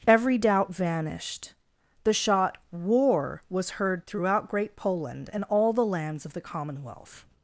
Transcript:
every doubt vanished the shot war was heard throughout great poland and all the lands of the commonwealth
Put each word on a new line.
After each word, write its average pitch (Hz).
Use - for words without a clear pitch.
every 233
doubt 196
vanished 165
the 214
shot 190
war 180
was 185
heard 185
throughout 190
great 208
poland 143
and 202
all 220
the 233
lands 156
of 147
the -
commonwealth 143